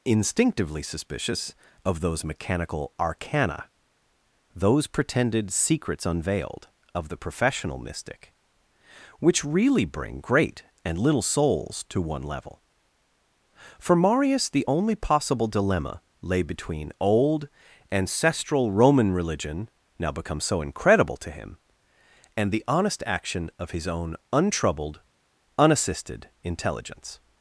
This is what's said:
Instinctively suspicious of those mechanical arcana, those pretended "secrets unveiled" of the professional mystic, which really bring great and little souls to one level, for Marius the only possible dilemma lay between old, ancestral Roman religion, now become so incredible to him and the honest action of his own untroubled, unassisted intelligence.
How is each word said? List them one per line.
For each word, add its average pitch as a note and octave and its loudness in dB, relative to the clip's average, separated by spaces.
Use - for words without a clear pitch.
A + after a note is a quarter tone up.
Instinctively G#2+ 2
suspicious - -6
of F2 0
those E2 -2
mechanical E2 -4
arcana, F2 -2
those G#2+ 2
pretended A2+ -2
"secrets - -2
unveiled" E2+ -2
of D#2+ -4
the D2 -10
professional E2+ -4
mystic, - -14
which E3+ 2
really F3+ 2
bring C2 -8
great B2 0
and - -2
little C#3+ 2
souls A#2+ 0
to G2 -2
one D2+ -4
level, C#2+ -10
for - 4
Marius B3+ 2
the C#3 0
only G3 0
possible C3 0
dilemma F#2+ 0
lay F#2 0
between D#2 -8
old, C#3 2
ancestral A#2+ 0
Roman A#2 6
religion, E2 -4
now D#2 -2
become D2+ -6
so F2 -2
incredible D2+ 4
to - -12
him G1+ -14
and G2+ 0
the A2 0
honest F3+ 0
action F2 -4
of E2+ -6
his E2 -6
own E2+ -4
untroubled, F2+ 0
unassisted C3+ 2
intelligence. - -6